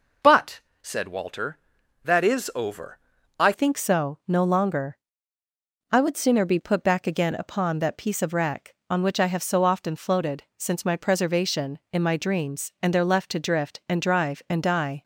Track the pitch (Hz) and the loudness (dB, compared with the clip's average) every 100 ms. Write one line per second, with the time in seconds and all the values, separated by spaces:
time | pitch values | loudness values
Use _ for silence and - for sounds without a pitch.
0 | _ _ 285 302 - - _ _ - 120 | _ _ 6 6 2 -20 _ _ -8 -6
1 | 92 92 90 - 123 156 _ _ _ _ | -4 -6 -8 -8 -8 -8 _ _ _ _
2 | 147 170 180 254 - 127 107 98 - - | 0 2 4 0 -4 -4 -4 -6 -14 -16
3 | _ _ _ - 185 - 285 277 - 175 | _ _ _ 0 0 2 -2 0 0 0
4 | 143 151 - 180 180 180 202 160 139 - | 0 -6 -2 2 2 2 0 -2 -6 -12
5 | _ _ _ _ _ _ _ _ _ 247 | _ _ _ _ _ _ _ _ _ 2
6 | 294 285 254 233 185 180 - 196 196 180 | 2 0 2 2 4 0 0 0 2 0
7 | - 165 170 160 - - 175 156 160 - | 0 0 -2 -2 -6 -4 -2 0 -2 -2
8 | 208 202 170 170 160 135 - _ _ 180 | -6 -4 -2 0 -2 -4 -14 _ _ 0
9 | 185 190 185 180 - 185 180 185 165 160 | 0 0 0 -2 0 2 2 0 -4 -8
10 | - 185 165 139 _ _ - 175 185 170 | -2 0 0 -6 _ _ -4 -2 -2 -2
11 | - 185 175 175 190 - 139 143 _ 180 | 0 0 2 0 0 -4 -6 -8 _ 0
12 | 170 165 185 190 143 139 - _ 180 175 | 0 0 -2 -2 -4 -6 -10 _ 0 2
13 | 175 190 - 170 151 165 147 - - 175 | 2 0 0 -6 -2 -2 -2 -10 -4 -2
14 | 180 180 151 143 - 170 180 175 147 143 | 0 0 0 -6 -4 -2 0 0 -2 -6